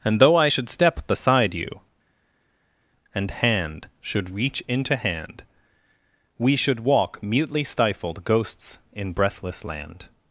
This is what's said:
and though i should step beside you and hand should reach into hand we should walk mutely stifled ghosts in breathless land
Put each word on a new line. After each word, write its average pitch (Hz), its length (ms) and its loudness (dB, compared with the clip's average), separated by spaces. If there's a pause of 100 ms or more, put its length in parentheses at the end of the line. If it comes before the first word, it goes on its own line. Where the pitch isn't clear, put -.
and 107 160 2
though 147 160 8
i 151 140 4
should 135 220 -2
step - 380 0
beside 113 460 2
you - 280 -8 (1300)
and 98 180 -4
hand 87 560 0 (120)
should 92 300 -4
reach 110 380 -4
into 131 280 0
hand 85 480 -8 (920)
we 135 180 2
should 127 240 0
walk 117 420 0
mutely 143 420 -2
stifled 92 600 -2
ghosts - 560 -2 (120)
in 98 220 -8
breathless 98 500 -2
land 78 440 -12 (240)